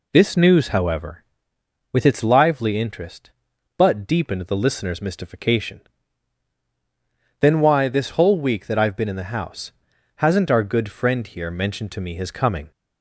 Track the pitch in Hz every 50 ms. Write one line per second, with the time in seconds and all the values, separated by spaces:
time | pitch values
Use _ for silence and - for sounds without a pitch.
0 | _ _ - 156 202 - - 175 170 180 185 165 131 - - 98 90 85 82 80
1 | 80 78 - - _ _ _ _ _ _ _ _ _ _ _ _ _ _ - 127
2 | - 143 123 - - 110 120 135 151 165 156 - 117 110 104 107 113 110 - -
3 | 87 85 - - _ _ _ _ _ _ _ _ _ _ _ - 180 190 117 107
4 | 98 - 160 170 160 - 98 92 87 - 101 98 107 135 - - - 92 87 -
5 | 98 98 92 - 92 - - - - 117 120 110 - - - - _ _ _ _
6 | _ _ _ _ _ _ _ _ _ _ _ _ _ _ _ _ _ _ _ _
7 | _ _ _ _ _ _ _ _ - 147 160 160 151 151 147 139 135 131 123 139
8 | 127 - - - 170 196 208 170 139 135 117 98 - - 110 107 110 110 95 -
9 | 113 107 95 95 92 92 117 110 87 - - - - - _ _ _ _ _ _
10 | _ _ _ _ - 156 175 202 190 - 127 113 107 101 120 117 110 107 - -
11 | - 123 127 123 107 - - 87 85 85 87 87 95 104 98 - 113 98 - 101
12 | 92 87 85 87 92 92 - - 135 120 98 76 73 78 _ _ _ _ _ _